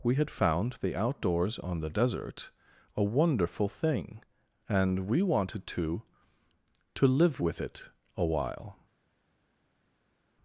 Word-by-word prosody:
We 120 +1 +3
had 150 +1 +1
found 95 +9 +1
the 95 - -1
outdoors 100 -3 0
on 85 -2 -4
the 80 - -3
desert 120 +9 -1 0.5
a 105 - +3
wonderful 110 - +2
thing 130 -6 -2 0.4
and 95 -1 +1
we 120 - +3
wanted 105 - 0
to 80 -1 -2 0.9
to 135 - +5
live 140 +2 +4
with 85 -2 -1
it - - -7 0.3
a 85 - +1
while. 80 -3 -3
105 Hz, 120 wpm, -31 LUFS, 90-130 Hz, 0.9 s, to